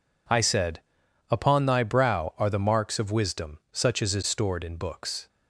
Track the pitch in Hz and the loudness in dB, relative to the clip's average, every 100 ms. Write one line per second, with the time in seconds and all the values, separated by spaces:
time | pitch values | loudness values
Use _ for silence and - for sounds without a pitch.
0 | _ _ _ 120 110 104 87 82 _ _ | _ _ _ 2 2 0 -2 -6 _ _
1 | _ _ _ 117 143 143 135 123 110 123 | _ _ _ 0 4 4 4 2 2 2
2 | 131 95 80 - 107 101 101 110 110 - | 2 2 -4 -2 0 2 2 2 0 -4
3 | 104 110 101 - 78 76 _ - 127 - | -2 0 -2 -4 -10 -12 _ 0 0 2
4 | 107 98 90 - 101 90 85 85 92 - | -2 -2 -2 -2 -2 -2 -6 -6 -8 -8
5 | - - - _ | -10 -10 -12 _